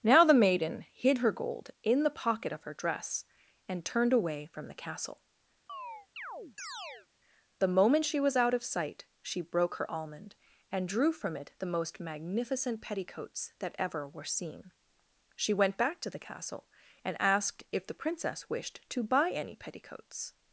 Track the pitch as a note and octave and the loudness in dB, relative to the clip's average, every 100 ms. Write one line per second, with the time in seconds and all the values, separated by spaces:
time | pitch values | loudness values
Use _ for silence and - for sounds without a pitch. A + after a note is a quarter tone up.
0 | A3 D4 D#4+ C4+ G3+ F3+ D#3+ - - - | 8 8 10 10 8 6 0 -4 -12 2
1 | B3+ C4 A#3 E3+ - - - _ - C4 | 4 4 2 2 -4 -6 -10 _ 2 4
2 | D4+ D4 A#3 A3 - D#3 - D3+ E3+ - | 2 0 -2 -2 -2 -6 -10 -4 -4 -4
3 | - - - _ _ _ - F3+ - A#3 | -6 -8 -10 _ _ _ -8 -6 -2 0
4 | A#3+ B3 E3+ D3 D3+ - C#3+ - D#3+ D#3 | 4 4 2 -4 -8 -12 -12 -10 -10 -8
5 | - - _ _ _ _ - E5 A#4+ G#4+ | -10 -10 _ _ _ _ -14 -10 -10 -12
6 | - - - D5+ F4 G#3 - A5 E4 B3+ | -16 -14 -10 -10 -12 -12 -12 -10 -12 -12
7 | _ _ _ _ _ _ F#3 F#3 G#3 D4+ | _ _ _ _ _ _ 2 6 6 6
8 | D4+ C#4+ C#4 C4 A#3+ B3 - F3+ D#3 - | 2 2 2 4 2 0 -2 -4 -4 -8
9 | - _ - F#3 E3 F3 F3 - - D#3+ | -20 _ -8 -6 -2 2 2 0 -4 -4
10 | D#3 D3+ G3+ - _ _ _ F#3+ F3+ G3+ | -6 -12 -16 -20 _ _ _ -4 -2 2
11 | D4+ D#4+ F3+ D3+ C#3+ _ F3+ E3+ E3 - | 2 2 -4 -6 -10 _ -2 -2 -4 -6
12 | E3+ D3+ E3 G3+ A#3+ C4 B3 A3+ - G3+ | -10 -8 -4 -2 -2 -4 -4 -6 -6 -6
13 | F3+ - - - - _ F3+ - F#3 D#3+ | -6 -8 -10 -10 -12 _ -10 -4 -4 -2
14 | C#3+ E3 D3+ - E3+ E2+ F#3 _ _ _ | -8 -10 -6 -6 -6 -10 -18 _ _ _
15 | _ _ _ - - G3 G3 - B3 F4 | _ _ _ -6 0 2 2 2 -2 -2
16 | F3 - - - - - _ _ - _ | -10 -10 -12 -12 -10 -12 _ _ -20 _
17 | - F#3 G3 G3+ G3 - - - - - | -6 0 2 2 0 -8 -6 -6 -6 -4
18 | D#4 E4+ C#3+ D3+ - C3 - - _ B3+ | -4 -2 -4 -6 -6 -6 -4 -12 _ -4
19 | A3 C4 F4 - F#2+ - - - - - | 2 2 2 -2 -6 -10 -12 -14 -14 -18
20 | _ - - _ _ | _ -14 -14 _ _